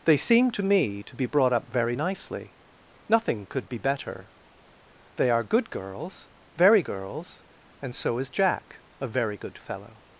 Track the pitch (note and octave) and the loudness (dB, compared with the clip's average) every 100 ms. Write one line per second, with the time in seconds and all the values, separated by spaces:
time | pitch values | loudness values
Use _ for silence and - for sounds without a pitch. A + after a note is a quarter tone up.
0 | - D3 - A#3 B3+ A3+ G3 G3 A#2 G2+ | 4 2 4 4 4 0 2 2 2 -4
1 | - A#2 - D3 B2+ B2 - B2+ A#2 B2 | -10 -4 0 2 4 2 0 0 0 0
2 | E3 F#3+ - G2+ G2+ _ - - _ - | -4 -4 -6 -8 -8 _ -20 -20 _ -20
3 | - A3 - A2 G2 C3+ G2 A#2 C3 C#3 | 0 0 2 -4 -4 -8 -6 -4 -2 -2
4 | - - G#2+ - - - - - - - | -6 -10 -12 -20 -20 -20 -20 -20 -20 -20
5 | - - B2+ A#2 A2 A3+ A3+ G#2+ F#2+ F#2+ | -16 0 2 2 4 0 0 -8 -8 -8
6 | E3+ - - - - - F3+ A3 B2 G2 | -10 -10 -16 -20 -20 4 6 6 2 -6
7 | F#2+ C3 F3 - _ - - - C3 - | -6 -8 -10 -16 _ -20 -20 -10 -10 -4
8 | C#3 A#2 C3+ - F#3+ G#2+ - - - - | -2 -2 -2 2 2 0 -8 -20 -20 -8
9 | A#2+ B2 A2+ G#2 G2+ - - G2 G#2+ A2 | -4 0 0 -2 -8 -12 -10 -10 -10 -20
10 | - | -20